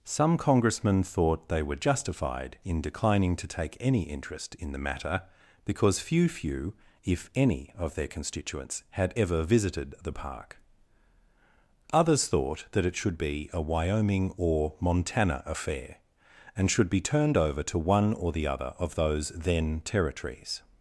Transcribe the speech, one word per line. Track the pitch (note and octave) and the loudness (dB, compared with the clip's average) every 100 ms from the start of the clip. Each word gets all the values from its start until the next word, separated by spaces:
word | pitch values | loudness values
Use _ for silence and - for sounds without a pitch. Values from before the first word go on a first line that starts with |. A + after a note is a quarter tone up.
Some | - - D#3 E3+ | -6 0 4 4
Congressmen | - B2+ A2+ - G#2 G2 | 4 6 4 2 4 4
thought | F#2 - D#2+ D#2+ - | 2 2 2 2 0
they | E2 | -2
were | D2 | 0
justified | C#2+ C#3+ C3 - E2 C#2+ B1+ C2 - | 0 0 0 -2 -4 -4 -4 -8 -12
in | F#2+ E2 | -4 -4
declining | D2+ - A2 G#2 F2+ | -4 0 4 4 4
to | F2 - | 0 -4
take | - D#2 - | -6 -6 -2
any | B2+ B2+ | 0 2
interest | D2 C#2+ C2+ E2+ - | 0 -8 -8 -12 -12
in | - D#2 | -10 -8
the | C#2 | -6
matter, | C#2 C2+ - F#2 - _ - _ | -4 -4 -4 -4 -6 _ -20 _
because | - G2+ G#2 F#2+ | -6 2 2 2
few | - E3 F3 | 0 2 2
few, | - D2+ C2+ D#2 - - _ | 0 -6 -4 -6 -8 -20 _
if | - F2 - | -2 -2 -2
any, | B2+ C3+ C#2 C#2 - | 0 2 0 -6 -8
of | D#2+ | -6
their | - C#2+ | -4 -6
constituents | - D2 - - D2 C2+ - _ | -6 -8 -8 -8 -10 -8 -12 _
had | - F#2 | -2 -2
ever | A#2+ F#2+ E2 | 0 0 0
visited | D#2+ A#2 F#2+ - C#2 - | 4 2 2 -4 -10 -10
the | D#2+ | -10
Park. | C#2 C#2+ A#1+ - - _ _ _ _ _ _ _ _ _ _ _ _ - | -8 -10 -12 -16 -20 _ _ _ _ _ _ _ _ _ _ _ _ 0
Others | D3+ E3 C#3+ - | 2 4 4 4
thought | D#2+ C2+ D#2 - | 0 0 -6 -4
that | G#2 | 0
it | F2+ | 0
should | - G#2 E2+ | 0 -2 -2
be | D#2 D2 D2 | -4 -4 -6
a | F2 | -6
Wyoming | D#2 E2 E2+ G#2+ G#2 G2 F#2 | -2 0 2 2 2 2 0
or | - E2+ D#2 D2+ - | 0 0 2 0 0
Montana | F2+ F2 E2+ A#2+ G2 C2+ D2+ | 2 2 2 0 0 0 -6
affair, | D#2+ - C#2 B1+ - _ _ _ - - | -8 -6 -6 -8 -18 _ _ _ -20 -12
and | - F#2+ | -2 2
should | - F#2 | 4 4
be | G2 | 2
turned | - D3+ D3+ B2 | 2 2 4 4
over | D#2 C#2+ | 2 0
to | D2+ E2+ | -2 -2
one | D#2+ G2+ G#2 | 2 4 4
or | - E2+ | 0 -2
the | D#2 D2 | -2 -2
other | C2 C2 - | -4 -6 -6
of | F2 - | -4 0
those | D#2 D2+ D2 | 0 0 -4
then | F2 F2+ E2+ D#2 D#2 | -4 -2 0 0 -4
territories. | - G#2 D#2 - C#2 - - - _ _ | -2 -2 -2 -4 -12 -12 -12 -12 _ _